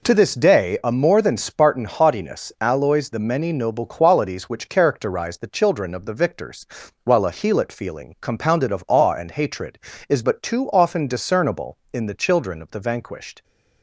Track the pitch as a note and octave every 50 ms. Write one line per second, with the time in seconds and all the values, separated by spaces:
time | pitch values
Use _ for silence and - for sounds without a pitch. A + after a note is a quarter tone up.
0 | _ - A#3+ G#3 G3 - - B2+ A2+ F3 G3 B2 F#2+ F2 G2 - - A#2+ A#2+ B2+
1 | C#3 D#3+ G3 A3 G#3 G3 B2 G2+ - - _ - D3+ D3+ C3+ C3 A2+ G2 - -
2 | D#3+ D#3 C3 G#2 E2+ C#2 B1 - - - - _ A2 A#2 C3 C#3 C#3+ C#3+ D3 D3+
3 | C3+ - - A2 G#2+ A2+ B2 C#3 D#3+ E3+ E3 C#3 A#2 A2+ G#2+ A#2 A2+ - - -
4 | D#3+ E3+ F#3+ D3 G#2+ F#2 F#2 F2+ - - A#2 - - _ - F#3+ F3 D3+ - -
5 | - G#2 F2+ F2 E2+ E2+ E2+ _ - G#2+ - - G#3+ G#3 E3+ G#2+ F#2+ E2+ F2+ F2+
6 | F#2+ A2+ G#2 B2 E3+ F3 - - D#2 B1 - - - _ - - - - _ _
7 | _ A#2+ B2 A2 G2 F2 - - - G#3+ G#3+ C#3+ F#2+ - - - G#2 F2+ D#2 D2+
8 | C2+ B1 - _ - - A#2 G#2 - D#3+ E3+ E3 C3+ A2 G2+ F2+ - - A#2 C#3
9 | C#3 F#2+ - - F2 F2 - D3 D3 C#3 - - F2+ - _ _ _ - - -
10 | - _ D3 B2 A2 C3 - - - - A#3 B3 C4+ - - F#3+ F3 E3 - E3+
11 | D3+ B2+ B2 A#2 - - F#3 F#3 E3+ B2 F#2+ D2+ C2 B1+ D2 _ _ _ - B2
12 | A2+ G2+ G2 - - - F3+ E3+ B2 F#2+ E2+ D#2+ D#2+ _ - G#2 F#2+ A#2 A#2 A#2+
13 | - - - C#2+ - - - - _ _ _ _ _ _ _ _